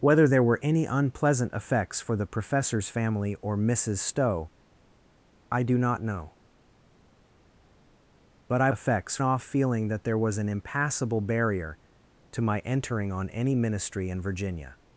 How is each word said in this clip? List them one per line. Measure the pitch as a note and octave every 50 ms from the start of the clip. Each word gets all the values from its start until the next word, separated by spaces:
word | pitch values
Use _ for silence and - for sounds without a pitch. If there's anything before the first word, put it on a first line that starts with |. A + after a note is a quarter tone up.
Whether | C3+ C#3+ D3+ D#3 D#3
there | C3+ C3+ C3
were | B2 A#2 A#2 - -
any | D3 D#3+ D#3+ D#3
unpleasant | - B2 C#3 C#3+ C3+ - - - D3 D3 B2 B2 G2+ -
effects | G2+ - - C3+ A2+ F#2+ - - -
for | - - A2+
the | G2+ G#2
professor's | - - A2+ G#2 - C#3+ C#3 C3 - - A2 G2 -
family | - A#2 A2+ A2+ A2 G#2 G2+ G2+ G2+
or | - - G#2 G#2
Missus | G2+ G#2+ A2+ A#2+ A#2 - A2+ G#2 F#2+
Stowe | - - - C#3+ C3+ A#2+ G2 E2 D#2+ - _ _ _ _ _ _ _ _ _ _ _ _ _ _ _ _ _ _ _ _
I | A#2+ B2
do | B2+ A#2+ B2
not | B2 B2 B2 B2 -
know, | G#2+ A2 G2+ F2+ D#2+ D2+ _ _ _ _ _ _ _ _ _ _ _ _ _ _ _ _ _ _ _ _ _ _ _ _ _ _ _ _ _ _ _ _ _ _ _ _ _ _ _ _ _ _ _ _
but | B2 B2+
I | C3 C3+
effects | A#2 - - C3 A#2+ G2 - - - -
off | C#3 C3 C3 B2+
feeling | - - - C#3 C3+ C3 A#2+ A2 A2 G#2
that | A2 G2+ _
there | A#2 A2+ A2
was | A2+ A2 G2+
an | A2 G#2 G#2
impassable | G2+ G2+ - - - C#3+ C#3+ D3 - - C3+ A2+ A2+ A2
barrier | G2+ G2+ A2+ A#2 A#2 A2 G2+ F#2 E2 D#2 D2+ _ _ _ _ _ _ _ _ _ _ _
to | - -
my | A#2 A2 G#2 G2+ -
entering | - B2+ C#3 - - A#2+ G#2+ G#2 G2
on | F#2+ F#2 F#2+ F2
any | - A2+ B2 C3+ C#3
ministry | B2 A#2 A2+ G#2+ G2 - - - G2+ F#2 F#2
in | F#2 F#2
Virginia. | F2 G2 F#2+ F2 G2+ F#2+ F2+ E2 C#2 C2 - _ _ _ _